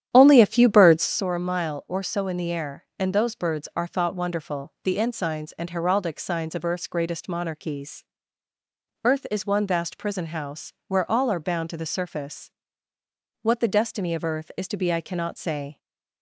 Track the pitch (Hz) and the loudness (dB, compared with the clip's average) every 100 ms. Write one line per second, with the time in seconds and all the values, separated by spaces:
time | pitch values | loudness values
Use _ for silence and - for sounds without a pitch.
0 | _ 254 285 277 208 - 240 208 180 165 | _ 8 10 10 8 6 6 8 8 8
1 | - - 185 175 180 180 165 147 - 185 | 2 -4 -2 -2 -2 -2 -4 -6 -6 -6
2 | 190 202 190 180 175 170 147 143 _ - | -4 -4 -2 -2 -2 -4 -6 -10 _ -4
3 | 190 196 233 - 170 156 - - 175 - | 0 0 0 -2 -2 -2 -6 -6 -4 -2
4 | 175 180 175 165 - 143 147 _ 190 180 | -2 -2 -4 -4 -6 -8 -8 _ -4 -2
5 | 233 - 165 156 156 - 170 170 175 196 | -2 -2 -4 -4 -8 -8 -8 -4 0 0
6 | 175 - - 170 160 160 170 175 - 170 | -2 -8 -6 -4 -4 -4 -4 -4 -4 -4
7 | 170 170 - 175 175 151 170 143 139 - | -4 -4 -6 -6 -6 -6 -8 -8 -10 -18
8 | _ _ _ _ _ _ _ _ _ _ | _ _ _ _ _ _ _ _ _ _
9 | 233 269 - 208 196 202 196 175 175 - | 0 0 -2 -4 0 0 2 0 -2 -6
10 | 202 196 165 165 143 151 - _ _ 190 | -6 -4 -6 -6 -8 -10 -16 _ _ -2
11 | - 233 262 175 165 170 165 160 160 - | 0 0 0 -2 -2 -4 -4 -6 -6 -6
12 | 180 156 143 - - _ _ _ _ _ | -6 -6 -8 -12 -20 _ _ _ _ _
13 | _ _ _ _ 214 233 220 202 226 - | _ _ _ _ -2 0 2 2 0 -4
14 | 175 165 165 156 - - 190 175 180 165 | -2 -2 -2 -4 -8 -10 -8 -2 -2 -2
15 | - 175 170 - 170 147 143 - _ _ | -4 -6 -6 -6 -6 -4 -6 -12 _ _
16 | _ _ | _ _